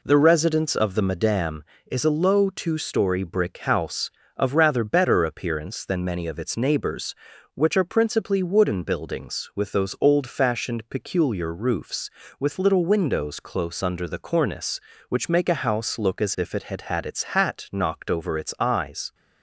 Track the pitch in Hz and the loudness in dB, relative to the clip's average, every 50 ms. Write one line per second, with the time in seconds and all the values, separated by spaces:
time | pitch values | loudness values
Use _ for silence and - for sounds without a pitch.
0 | _ - 147 147 147 160 170 156 151 165 156 156 160 - - - 110 101 92 110 | _ 4 4 6 8 6 6 6 4 2 2 0 0 0 0 0 0 2 2 2
1 | 98 95 92 85 110 110 107 95 85 80 78 78 76 _ _ _ _ _ 127 127 | 2 2 2 2 2 2 2 2 0 -2 -4 -8 -12 _ _ _ _ _ -4 0
2 | - 156 151 156 175 190 202 202 202 196 190 - - 170 160 156 - - - 120 | 0 0 2 2 2 4 4 4 2 0 -2 -4 -4 -2 -2 -2 -4 -2 0 2
3 | 101 92 92 92 95 90 - 92 87 87 _ - - 139 120 95 82 78 - - | 2 2 2 0 -2 -2 -2 -2 -2 -2 _ -6 -2 0 0 0 0 -2 -6 -8
4 | - - _ _ _ _ _ - 135 123 135 160 160 156 135 123 113 107 - 175 | -8 -10 _ _ _ _ _ -2 -2 2 4 4 4 4 4 2 0 2 2 2
5 | 185 139 110 92 82 80 - - - 85 80 76 78 90 - - - - 95 90 | 4 4 4 4 2 0 -2 -4 -4 -4 -2 -2 -4 -8 -10 -12 -4 -4 -2 -2
6 | 90 90 87 87 85 82 76 78 80 - - 117 123 139 151 131 90 82 82 - | 0 -2 -2 -2 -4 -4 -6 -6 -8 -6 -4 -2 0 2 0 2 0 -2 -4 -4
7 | - - - _ - - - - - _ _ - 156 156 - 190 180 180 - 226 | -8 -10 -12 _ -20 -20 -20 -20 -20 _ _ 0 0 2 2 0 0 _ 2 2
8 | 226 220 - 226 185 - 202 190 185 170 185 214 208 156 110 92 80 - 92 73 | 2 2 0 -2 0 0 0 0 0 2 4 4 4 4 2 -2 0 -2 -2 -2
9 | 82 76 76 67 67 65 - - - - _ 98 104 - - 101 98 95 - _ | -2 -6 -6 -8 -6 -8 -10 -10 -10 -8 _ -4 -4 0 0 0 0 0 -2 _
10 | - 147 143 147 135 123 - - 135 123 120 - - - 120 117 110 _ - 127 | 4 4 4 4 0 -4 -2 0 0 0 0 -2 -4 -4 -6 -6 -6 _ -8 -8
11 | _ - - 180 160 135 107 87 85 82 85 87 110 127 113 78 - - - - | _ -2 0 0 0 2 0 -2 -2 -4 -4 -2 0 0 0 -2 -4 -8 -10 -10
12 | - - _ - - - - _ 135 147 - - 185 196 196 185 170 165 208 214 | -10 -12 _ -20 -20 -20 -8 _ -4 -4 -2 0 2 2 4 2 2 2 2 2
13 | 185 131 95 80 73 76 - - _ - - 95 85 85 - - 98 90 90 82 | 2 0 0 0 -2 -4 -8 -12 _ -6 -4 -2 -2 -2 -4 -4 -2 -2 -2 -2
14 | 90 80 82 87 - - - 170 147 101 76 - - - - - _ - - - | -4 -6 -6 -8 -6 -2 0 0 2 0 -2 -6 -8 -8 -8 -8 _ -18 -20 -20
15 | - _ 190 196 - - 170 175 180 - 165 - 135 123 107 110 110 - - - | -6 _ -4 -4 0 2 0 2 2 0 -2 0 0 0 0 0 -2 -6 -6 0
16 | 104 95 92 - 110 98 - - 87 - - 104 - - 98 92 - - 92 85 | 0 0 2 2 -2 -2 0 -4 -4 -2 -4 -6 -4 -6 -10 -10 -4 -4 -4 -4
17 | 82 78 - - - - - 190 196 - - - - - - 98 90 80 80 _ | -4 -6 -8 -8 -8 -2 0 0 0 0 -4 -8 -12 -6 -2 0 0 0 -2 _
18 | - - 90 85 80 90 80 78 78 - - _ 117 123 120 95 78 69 - - | -2 -2 -2 -2 0 -2 -4 -2 -4 -6 -4 _ 0 0 0 0 -2 -4 -8 -12
19 | - - _ _ _ _ _ _ | -12 -12 _ _ _ _ _ _